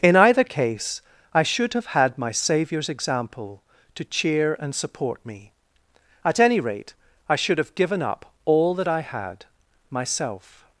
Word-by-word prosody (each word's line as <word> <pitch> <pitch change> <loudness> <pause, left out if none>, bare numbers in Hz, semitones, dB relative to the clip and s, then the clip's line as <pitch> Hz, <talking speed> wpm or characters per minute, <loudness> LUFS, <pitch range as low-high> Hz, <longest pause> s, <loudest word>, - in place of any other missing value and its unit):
In 175 0 +8
either 240 +7 +9
case, 115 - -3 0.3
I 160 - +5
should 240 +8 0
have 240 - -2
had 130 -3 +2
my 120 -3 -4
Saviour's 155 +5 0
example 115 -8 -5 0.3
to - - -8
cheer 155 -1 0
and 145 -2 -8
support - - -5
me. 105 -2 -15 0.7
At 165 +4 +1
any 235 -2 +7
rate, 100 - -7 0.4
I - - +4
should 180 -4 +1
have 155 - -3
given 195 0 0
up - - -5 0.2
all 160 +3 +4
that 190 -1 -3
I 160 -1 0
had, 150 - -10 0.5
myself. 125 -6 -5
155 Hz, 155 wpm, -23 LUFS, 125-180 Hz, 0.7 s, either